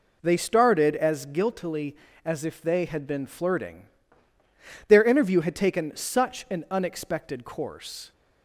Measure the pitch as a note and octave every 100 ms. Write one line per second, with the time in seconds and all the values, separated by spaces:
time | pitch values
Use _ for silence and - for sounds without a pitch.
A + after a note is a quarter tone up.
0 | _ _ D#3+ F3 - A3+ A#3+ F3 D3+ D3+
1 | D#3 D3+ C#3 D3 A3 - E3+ D#3 D3 -
2 | _ _ E3 D#3+ D#3+ - E3 F3+ D#3 D#3
3 | C#3 C#3+ C3 - F3 F3 F#2 E2+ F#2+ _
4 | _ _ _ _ _ _ - - - G#3+
5 | A3+ C4+ G3+ F3+ D#3+ - F#3+ F3 D#3 -
6 | - B3 B3 - - F3+ - F#3+ F3+ -
7 | - D#3 - B2+ A#2+ - B2 D#2 - -
8 | - _ _ _